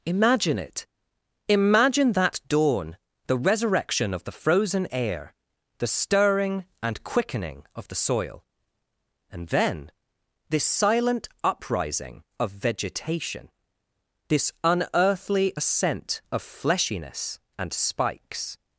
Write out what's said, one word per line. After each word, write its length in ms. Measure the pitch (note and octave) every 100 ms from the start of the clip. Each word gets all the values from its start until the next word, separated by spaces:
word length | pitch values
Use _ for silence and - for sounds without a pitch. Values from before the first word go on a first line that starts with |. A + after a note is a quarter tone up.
| -
Imagine 500 | F#3 A3 B3+ F3 A2+
it! 300 | D#2 - - _ _ _ _ _ -
Imagine 640 | G3+ G3+ G#3+ C4+ C4+ C4+
that 260 | F#3+ F#3 - _
dawn! 500 | D3 D3+ A2 D#2+ F2 _ _ -
The 100 | C3
resurrection 800 | D3 G#3 A3+ F3+ - - G#2+
of 80 | F#2
the 80 | -
frozen 560 | - - F#3 G#3 F#3+ F#3
air, 440 | B2+ A#2 E2 C#2 _ _ _ _ _
the 100 | A#2+
stirring 800 | - - G3+ G3+ G3 G3 F#3+ F3+ _
and 220 | A#2 G#2+
quickening 640 | - - - A2+ E2+ C#2 -
of 120 | - -
the 80 |
soil, 480 | - - A#2+ D#2+ G1+ _ _ _ _ _ _ _ _ _
and 180 | F2+ E2+
then 420 | C#3 G#3+ E2+ C#2+ _ _ _ _ _ _
this 140 | D#3
silent 680 | - - G#3 A#3 A#3+ A#3+ - _
uprising 800 | F3 - - G#2+ D#2 C#2 C2 A1 _ _
of 140 | A2
vegetation, 960 | G2+ A#2+ A2 F#2+ - - E3 - A2 - _ _ _ _ _ _ _ _
this 240 | D3+ - _
unearthly 920 | E3 F3 E3 E3+ F#3+ F#3 - G3+ G3
ascent 680 | - - - F3 G2 - - _
of 100 | A#2
fleshiness 960 | - - C#3 F3+ - F#2+ C#2+ - - - _ -
and 160 | F#2
spikes. 840 | - - - B2 C2+ _ - - - _